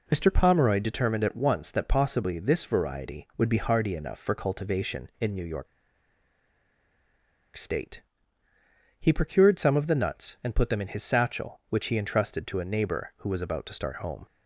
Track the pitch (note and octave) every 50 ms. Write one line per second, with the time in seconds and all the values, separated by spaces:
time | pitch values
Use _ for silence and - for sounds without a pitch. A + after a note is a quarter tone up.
0 | _ _ D3+ - - F#3+ - - F#3+ F3+ F3+ E3+ C#3 A2 G2+ G2+ G#2 A2+ - -
1 | C3 A2+ A2 G#2+ G#2+ G#2 - - C3 C#3+ A2+ D#2+ - - - G#2+ - - - C3+
2 | C#3 C3+ - B2 G2 F#2+ F2 E2 F2+ A#2+ D#3+ F3 - - A#2 F#2+ E2 C#2 C2+ C#2
3 | C2+ - C#2+ D2 - _ _ - A#2 A2 A2+ G#2+ - - A#2 A2+ A2 G#2 F2+ D#2
4 | D2+ A#1+ G#1 - - - G#2+ - - G2 F#2 - G2 G2+ F#2+ F#2 F#2+ - - C#2
5 | B1 - _ _ A#2 G#2+ G2+ F#2+ F2 E2+ D#2 C#2+ C2 _ _ _ _ _ _ _
6 | _ _ _ _ _ _ _ _ _ _ _ _ _ _ _ _ _ _ _ _
7 | _ _ _ _ _ _ _ _ _ _ - - - - - D2+ - _ - -
8 | _ _ _ _ _ _ _ _ _ _ _ _ _ _ _ _ _ _ _ _
9 | - E3 D#3 - D#3+ - - F#3+ F#3+ G3+ G3 - - D3 C#3 D3 D3 D#3+ D#3+ C#3
10 | G2+ D#2 C#2 - - - - _ - B2 - - B2 - A2+ G#2 G2+ G2+ - G#2+
11 | - - C3 A#2+ A#2+ A#2 - - - - - _ _ _ - G#2+ - - A2+ A2
12 | G2+ - - A2 G2+ - - G2+ - - - F#2 F2 F2+ G#2 G#2+ G#2+ F#2+ E2 A#1+
13 | - - _ _ - G2+ F#2+ F2 F2+ E2 E2 D2 - - - - - C#2 - -
14 | - E2+ C#2 G1+ - _ _ _ _